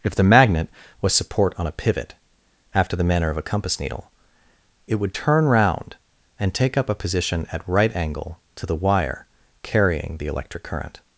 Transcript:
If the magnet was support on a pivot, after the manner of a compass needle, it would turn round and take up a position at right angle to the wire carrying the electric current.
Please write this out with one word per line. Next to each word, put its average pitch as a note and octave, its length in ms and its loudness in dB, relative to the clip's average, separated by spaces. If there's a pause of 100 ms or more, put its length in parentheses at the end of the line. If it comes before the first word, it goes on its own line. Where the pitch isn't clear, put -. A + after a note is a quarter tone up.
If G#2 120 -4
the G2+ 80 4
magnet G2+ 460 6 (320)
was G2 120 2
support - 440 0
on E2+ 100 -2
a D2+ 40 -4
pivot, - 440 -4 (580)
after F#2+ 220 0
the F2 80 0
manner F2 260 2
of D#2 80 -2
a D#2 60 -6
compass - 360 -4
needle, B1 320 -8 (760)
it A2 80 -2
would G2+ 180 -4
turn D#3 340 2
round A2 500 2 (440)
and F#2+ 140 0
take B2 240 0
up C3 120 -2
a G#2+ 60 0
position F2 560 -4
at E2 160 -8
right G#2 280 2
angle D#2+ 440 -4 (160)
to - 100 -8
the E2+ 100 0
wire F2+ 520 0 (360)
carrying D#2+ 540 0
the D2+ 100 -6
electric C#2 360 -8
current. - 360 -10 (180)